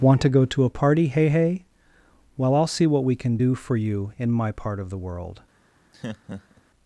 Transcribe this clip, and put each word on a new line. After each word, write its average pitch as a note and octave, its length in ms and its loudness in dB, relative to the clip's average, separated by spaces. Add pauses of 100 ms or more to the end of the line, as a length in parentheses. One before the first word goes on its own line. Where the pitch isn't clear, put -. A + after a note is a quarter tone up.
"Want C3 200 6
to D3 80 2
go C3 160 4
to C3+ 180 0
a B2 60 2
party, D3+ 400 0
hey D#3 200 2
hey? E3 320 0 (720)
Well, C3 200 0
I'll D#3+ 120 2
see E3 200 0
what C#3+ 180 2
we B2+ 100 2
can A#2+ 220 -2
do B2+ 200 2
for - 200 -4
you G#2 420 -2
in A#2+ 140 -2
my A2+ 220 -2
part G#2 260 -8
of F#2 120 -10
the F#2+ 80 -8
world." F2 420 -10 (1500)